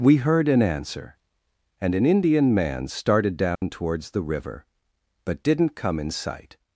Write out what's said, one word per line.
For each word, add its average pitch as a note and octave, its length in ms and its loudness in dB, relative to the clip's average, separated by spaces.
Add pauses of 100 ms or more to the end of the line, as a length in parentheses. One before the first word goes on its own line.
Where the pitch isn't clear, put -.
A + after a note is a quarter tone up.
We C3+ 140 8
heard D3+ 320 2
an B2+ 160 4
answer, D2 520 -4 (640)
and F2+ 140 -2
an G2 140 2
Indian D3+ 480 4
man C#2 320 -2
started G#2 500 0
down F2+ 320 -2
towards E2 400 -6
the G2 140 -4
river, D2 420 -8 (600)
but E2 180 -6
didn't D#3 320 0
come E2+ 240 -4
in D2+ 100 -6
sight. - 480 -10 (180)